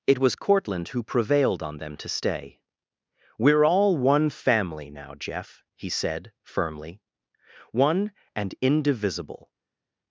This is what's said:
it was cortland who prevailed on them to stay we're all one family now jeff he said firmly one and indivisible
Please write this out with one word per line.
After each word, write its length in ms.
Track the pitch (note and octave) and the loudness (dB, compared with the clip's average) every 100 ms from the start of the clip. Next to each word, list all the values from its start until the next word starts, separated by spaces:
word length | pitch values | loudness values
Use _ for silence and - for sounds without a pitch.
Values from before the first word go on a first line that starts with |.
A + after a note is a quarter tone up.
| - | 2
it 100 | C#3 | 4
was 180 | C3 | 4
cortland 540 | - - G3 C#3+ F2+ E2+ | 2 2 2 2 -4 -2
who 140 | B2+ | -6
prevailed 580 | A2 B2+ A2 C#3+ B2+ F#2 | 0 0 2 2 2 0
on 160 | D#2 D2+ | -4 -8
them 180 | D2+ D2+ | -10 -10
to 120 | F2+ | -8
stay 520 | - G#2+ D#2 C#2+ _ _ _ _ _ _ _ _ - | -4 -2 -4 -8 _ _ _ _ _ _ _ _ 0
we're 280 | B2+ D3+ | 2 4
all 340 | D3+ F3+ G#3 D#3+ | 4 4 2 2
one 320 | B2+ C#3+ D3+ | 4 4 2
family 640 | - - A2+ F#2 D#2 D2 | 0 0 0 0 -6 -10
now 240 | D2 C#2+ D2 | -12 -14 -12
jeff 460 | - E2 - - _ | -8 -8 -10 -20 _
he 140 | _ F#2 | _ -8
said 440 | - F2 D#2+ F2+ _ | -4 -4 -6 -10 _
firmly 580 | - - E2 D#2 D#2 G2 _ _ _ _ _ - - | -6 -4 -2 -6 -12 -16 _ _ _ _ _ -20 -6
one 400 | A2+ C#3+ F3+ G#3 _ _ | 2 2 2 -2 _ _
and 220 | - G2+ - | -6 -6 -2
indivisible 920 | C3 D3+ D3 A#2+ G2+ F2 D#2 - - _ _ _ _ _ _ | 2 2 0 0 -2 -4 -10 -14 -16 _ _ _ _ _ _